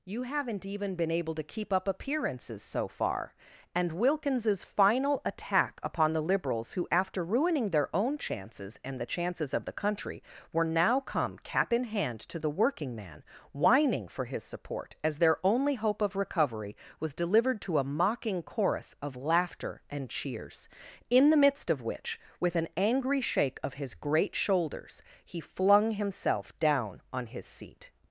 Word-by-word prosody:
you 215 +7 -5
haven't 250 -7 -4
even 200 -1 -4
been 165 -2 -1
able 165 -1 -2
to 155 - -4
keep 210 +8 -7
up 185 0 +1
appearances 180 - -2
so - - +1
far!" - - -3 0.4
And 175 -2 0
Wilkins's 245 - +1
final 255 +8 +3
attack - - 0
upon 155 -1 +1
the 160 -1 0
Liberals 140 -11 0
who, 180 - -2
after 185 +1 +1
ruining 255 - +1
their 150 -6 0
own 245 - +1
chances 100 - -2
and 130 0 -7
the 120 - -3
chances 175 0 0
of - - -1
the - - -7
country, 205 0 -3 0.3
were 165 0 +2
now 165 +10 +3
come 275 - -3
cap - - -1
in 235 +2 +2
hand 195 - -3
to 165 - -4
the 155 -1 -1
working 150 - 0
man 90 -9 -12 0.3
whining 235 - +3
for - - -5
his - - -2
support - - -3
as 155 -1 0
their 160 -2 +5
only 265 +8 +3
hope 215 -2 -2
of 205 -1 0
recovery 125 - -1 0.2
was 155 -2 -1
delivered 215 - +2
to 170 -5 0
a 140 - +3
mocking 180 - -1
chorus 205 +4 0
of 145 -2 -6
laughter 165 +7 -1
and 140 -3 -6
cheers, 125 -6 -2 0.4
in 255 +4 +7
the 310 - +6
midst 280 0 +5
of - - +1
which, 460 -1 -4 0.2
with 175 -1 0
an 165 -1 +1
angry 260 - +1
shake 135 - 0
of 135 - -4
his 140 -3 -3
great 155 +6 0
shoulders, 180 -6 0 0.2
he 170 - -8
flung 205 +6 +4
himself 200 - 0
down 140 - +1
on 125 -2 -4
his - - -4
seat. - - +2
180 Hz, 170 wpm, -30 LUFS, 150-225 Hz, 0.4 s, in